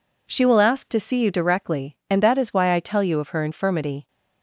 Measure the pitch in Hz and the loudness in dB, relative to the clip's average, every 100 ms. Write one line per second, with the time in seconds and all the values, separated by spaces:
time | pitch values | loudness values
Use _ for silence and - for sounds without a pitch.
0 | _ _ _ - 254 220 208 170 - 220 | _ _ _ 0 2 4 4 0 -4 -4
1 | - 247 220 180 170 185 - 147 135 _ | -2 0 0 0 0 -2 -2 -6 -6 _
2 | _ 196 214 262 240 196 180 175 - 208 | _ 2 2 2 0 0 2 0 0 -2
3 | 196 156 147 160 156 - 196 175 143 139 | 0 -2 -2 -4 -4 -2 -2 -2 -4 -8
4 | - _ _ _ | -12 _ _ _